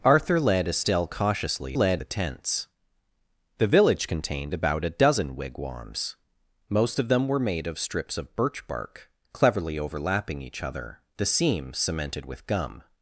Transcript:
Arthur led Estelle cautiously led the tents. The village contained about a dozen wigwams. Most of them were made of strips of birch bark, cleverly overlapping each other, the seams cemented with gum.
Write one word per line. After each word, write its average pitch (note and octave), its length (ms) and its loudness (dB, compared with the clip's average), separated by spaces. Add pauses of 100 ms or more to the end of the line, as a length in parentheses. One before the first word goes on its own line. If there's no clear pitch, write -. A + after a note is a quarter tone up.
Arthur D#3 360 6
led F#2+ 280 4
Estelle F2 400 0
cautiously F#2+ 680 -2
led F#2+ 280 4
the - 60 -8
tents. - 640 -6 (880)
The A2+ 80 4
village C3+ 400 4
contained D2 480 -4
about D#2 300 -2
a E2+ 60 -2
dozen A2+ 440 2
wigwams. B1+ 840 -10 (520)
Most A2 320 2
of A#2 80 -2
them B2+ 180 4
were C3+ 140 0
made E2+ 260 -2
of D#2+ 140 -6
strips - 360 -4
of D2+ 220 -6
birch - 320 -2
bark, - 420 -10 (220)
cleverly E2 460 2
overlapping D2+ 640 -2
each B1+ 200 -12
other, B1+ 380 -8 (160)
the G2+ 100 -2
seams E2 520 -2
cemented D2+ 480 -4
with C2 200 -10
gum. E2 380 -4 (180)